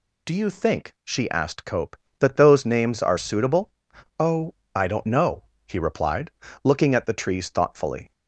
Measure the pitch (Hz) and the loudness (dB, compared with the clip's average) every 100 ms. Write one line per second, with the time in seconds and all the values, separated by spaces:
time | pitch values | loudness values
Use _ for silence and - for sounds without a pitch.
0 | _ _ - 180 214 - 226 85 - _ | _ _ -8 -4 -4 -2 -2 -2 -6 _
1 | - - 113 82 78 - - 95 76 - | -8 -4 -2 -2 -4 -8 -8 -6 -6 -12
2 | _ _ 135 - 147 143 117 117 117 113 | _ _ 0 6 8 8 4 0 0 -2
3 | - 90 - 104 127 165 214 _ _ - | -2 -2 -2 -2 0 0 -2 _ _ -20
4 | _ - 160 165 160 _ _ 95 95 104 | _ -4 -2 -2 -6 _ _ -4 -2 -2
5 | 110 123 165 - _ _ _ 92 80 - | 0 0 0 -4 _ _ _ -4 -4 -2
6 | 78 85 160 _ - - 127 139 151 123 | -4 -4 -8 _ -20 -4 0 2 2 2
7 | - 107 - 92 90 - 87 - 73 64 | 0 -6 -4 -4 -4 -2 -2 -4 -8 -8
8 | - _ | -14 _